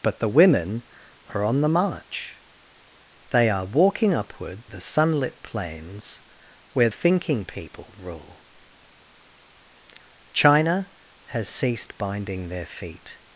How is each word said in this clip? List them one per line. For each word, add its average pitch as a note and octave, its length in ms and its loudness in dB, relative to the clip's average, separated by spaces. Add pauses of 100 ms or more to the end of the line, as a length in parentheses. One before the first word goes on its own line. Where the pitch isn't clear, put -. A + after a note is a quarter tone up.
But - 180 -2
the A2 100 0
women A#2 540 4 (500)
are G2+ 100 -2
on B2 180 2
the D3+ 80 2
march. - 720 -4 (880)
They A#2 200 4
are F#2+ 160 0
walking F3+ 480 2
upward G2+ 540 -6
the F#2+ 140 -14
sunlit D#3 640 0
plains F2 800 -8 (520)
where A#2+ 180 4
thinking D#3 560 0
people - 520 -14
rule. F2 440 -12 (1900)
China D#3+ 580 4 (360)
has A2+ 220 -4
ceased - 500 -2
binding G2 500 -4
their F2 180 -6
feet. - 520 -14 (180)